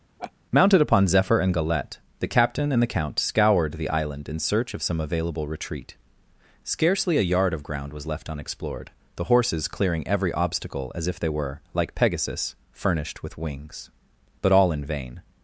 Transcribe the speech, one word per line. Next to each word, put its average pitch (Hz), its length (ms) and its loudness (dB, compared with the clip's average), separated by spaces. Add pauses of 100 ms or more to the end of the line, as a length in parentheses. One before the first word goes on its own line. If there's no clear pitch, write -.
(520)
Mounted 165 300 6
upon 98 240 6
Zephyr 95 320 4
and 90 160 2
Galette, 80 460 -2 (180)
the 92 80 -2
captain 143 460 2
and 120 100 4
the 117 60 2
count - 320 -2
scoured 95 540 2
the 78 160 -4
island 73 380 -2
in 80 120 -4
search 113 340 -2
of - 80 -8
some 82 180 -2
available 78 480 -2
retreat. 76 480 -8 (680)
Scarcely 170 540 0
a 98 100 2
yard 90 260 2
of 73 80 -6
ground 71 320 -6
was 73 140 -8
left 76 200 -6
unexplored, 73 640 -8 (240)
the 82 120 -4
horses 120 420 2
clearing 85 400 0
every 92 240 0
obstacle 73 640 -4
as 82 100 -4
if 90 140 -4
they 82 100 0
were, 73 320 -4 (100)
like 85 220 -2
Pegasus, 85 640 -2 (160)
furnished 82 500 -2
with - 160 -8
wings. 76 540 -8 (500)
But 95 100 4
all 95 200 6
in 73 120 -2
vain. 69 380 -6 (220)